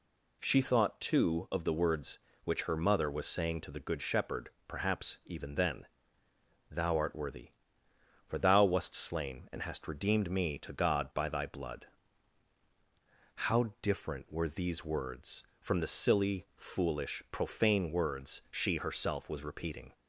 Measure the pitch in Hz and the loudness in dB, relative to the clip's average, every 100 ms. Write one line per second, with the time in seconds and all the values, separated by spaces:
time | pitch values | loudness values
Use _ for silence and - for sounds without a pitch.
0 | _ _ _ _ - 135 131 120 104 - | _ _ _ _ 2 2 4 4 4 0
1 | - 151 95 82 - 95 82 80 85 80 | 0 4 4 2 -2 -2 0 2 2 2
2 | 69 - _ _ - 82 - 80 90 98 | -4 -12 _ _ -4 -2 0 0 2 2
3 | 76 73 - - 82 82 - 80 - 80 | 2 0 0 0 0 -2 -6 -8 -4 -4
4 | - 113 - 64 60 _ - 73 92 92 | 0 -2 -2 -6 -8 _ -12 -4 -2 -2
5 | - - - 85 71 76 90 57 - _ | -4 -6 -8 -8 -4 0 0 -2 -14 _
6 | _ _ _ _ _ _ _ 78 82 80 | _ _ _ _ _ _ _ -2 0 2
7 | 76 76 71 67 64 _ _ _ _ _ | 0 -4 -8 -8 -16 _ _ _ _ _
8 | _ _ _ 78 95 98 101 90 - - | _ _ _ 0 6 6 6 4 0 -2
9 | - 82 69 65 90 - 85 80 - 73 | -2 -2 -4 -8 -10 -8 -6 -6 -8 -2
10 | 98 107 90 95 85 71 - - 87 73 | 2 2 2 0 0 -2 -10 0 2 2
11 | 71 - 76 73 73 71 64 60 - _ | 0 -2 -2 -2 -6 -8 -8 -10 -14 _
12 | _ _ _ _ _ _ _ _ _ _ | _ _ _ _ _ _ _ _ _ _
13 | _ _ _ - - 113 113 - 101 98 | _ _ _ -6 2 2 2 0 0 0
14 | - 71 - 80 82 73 90 80 78 76 | -2 -6 -4 0 0 0 0 0 -2 -2
15 | 65 64 - - - _ - 90 80 - | -2 -8 -8 -10 -12 _ -2 0 2 4
16 | - 104 101 95 - _ - - 85 73 | 6 4 4 -2 -6 _ -8 0 2 0
17 | 69 - - - 82 - 110 104 85 85 | -4 -6 -10 -4 -4 2 4 4 2 0
18 | 80 69 71 - - - - 80 80 - | 0 -2 -8 -10 -8 -4 -2 0 -2 0
19 | 85 73 - 73 73 - 82 73 - - | 0 -2 -6 -6 -6 -6 -8 -8 -14 -20